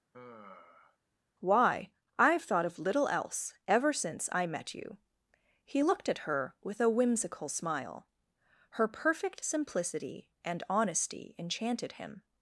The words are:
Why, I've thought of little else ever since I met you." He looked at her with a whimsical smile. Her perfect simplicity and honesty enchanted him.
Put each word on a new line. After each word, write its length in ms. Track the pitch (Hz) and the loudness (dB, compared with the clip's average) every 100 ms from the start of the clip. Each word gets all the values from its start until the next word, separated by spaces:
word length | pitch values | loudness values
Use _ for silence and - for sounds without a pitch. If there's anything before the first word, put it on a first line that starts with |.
| _ 123 123 113 101 90 82 - _ _ _ _ _ _ | _ -20 -20 -18 -18 -20 -20 -20 _ _ _ _ _ _
Why, 520 | 180 208 220 - - _ _ - | 4 6 6 2 -8 _ _ 4
I've 240 | 262 330 | 6 6
thought 240 | - 180 | 2 0
of 140 | 170 165 | 0 -2
little 300 | 156 285 285 | 0 0 2
else 440 | 160 - - - - - | 0 -2 -6 -8 -10 2
ever 240 | 214 294 | 4 4
since 340 | 285 165 - - | 0 -4 -4 -4
I 140 | 185 175 | -2 -2
met 260 | 151 - | -4 -8
you." 240 | - - - _ _ _ _ _ _ _ | -12 -12 -16 _ _ _ _ _ _ _
He 160 | 277 | 2
looked 280 | 302 392 - | 2 2 0
at 200 | - - | -2 -2
her 260 | 143 135 _ | -2 -2 _
with 180 | 190 202 | -10 2
a 80 | 233 | 2
whimsical 600 | 226 247 226 175 - 151 | 4 4 2 -2 -6 -8
smile. 580 | - 165 147 120 - _ _ _ _ _ _ _ | -6 -2 -4 -4 -12 _ _ _ _ _ _ _
Her 160 | - 220 | 0 0
perfect 580 | - 311 320 381 - | 2 0 0 -4 -6
simplicity 880 | - 311 294 185 175 156 139 - _ _ | -4 -2 -2 -2 -2 -4 -6 -10 _ _
and 180 | 170 175 - | -6 -6 0
honesty 680 | 196 214 160 - - - - | 2 2 0 -4 -8 -12 -10
enchanted 540 | 170 - 226 240 - | -8 -4 -2 -2 -6
him. 300 | - 82 - _ _ | -10 -14 -14 _ _